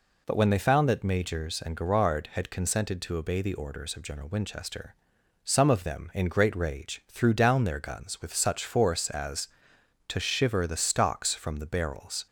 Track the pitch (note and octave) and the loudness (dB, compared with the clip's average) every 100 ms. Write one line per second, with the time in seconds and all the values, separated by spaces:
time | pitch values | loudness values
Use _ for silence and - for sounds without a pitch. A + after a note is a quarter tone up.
0 | _ _ - - G#2 G2+ - C#3+ D3 A2 | _ _ -4 2 4 4 4 4 4 2
1 | G2 F#2 F2 D#2+ D#2 - - D#2+ E2+ G#2 | 2 0 -2 -6 -6 -6 -6 -4 0 4
2 | G2 D2+ - - F2+ - F2 A2 G2+ F2+ | 4 2 -4 -6 -6 -4 -2 0 -2 -4
3 | - E2+ D#2+ F#2 G2 - D2 C#2+ D2 - | -4 -4 -2 -2 -2 -4 -8 -8 -10 -10
4 | E2 D2 D2+ G#2 G2 - - - - _ | -10 -10 -4 -4 -4 -6 -10 -10 -12 _
5 | _ _ _ _ - - C#3+ A2+ E2 C2+ | _ _ _ _ 0 6 6 6 2 -6
6 | C#2 G2 F2+ G2+ G#2+ F2 E2 C#2+ - - | -6 -2 0 4 4 4 -2 -2 -10 -12
7 | _ - A#2+ G#2+ A#2 C3 G#2 C#2+ - A1 | _ 2 2 6 4 4 2 -2 -6 -12
8 | - - - - - - - - F2+ E2 | -10 -10 -6 0 0 0 -2 2 2 2
9 | - D2+ C#2+ C#2+ - _ _ _ _ _ | -4 -4 -6 -6 -10 _ _ _ _ _
10 | - - - - C3 G2 E2+ E2 - - | -8 -4 -2 2 2 2 -2 -2 0 2
11 | F#2+ - - - - D2+ D2 F2+ D#2+ C2 | 2 2 -4 -2 -4 -6 -2 -2 -2 -6
12 | - - - | -8 -10 -8